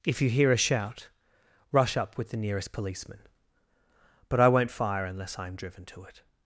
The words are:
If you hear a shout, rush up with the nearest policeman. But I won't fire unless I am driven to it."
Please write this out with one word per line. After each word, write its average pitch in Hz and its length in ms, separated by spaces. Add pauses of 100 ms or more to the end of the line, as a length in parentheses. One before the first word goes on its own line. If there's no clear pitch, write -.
If 147 160
you 135 80
hear 131 220
a 120 60
shout, 110 520 (600)
rush 131 240
up 107 220
with 113 120
the 117 80
nearest 104 340
policeman. - 480 (1080)
But 123 100
I 123 80
won't 123 240
fire 98 340
unless 92 320
I 92 100
am 92 80
driven 92 300
to - 180
it." - 180 (240)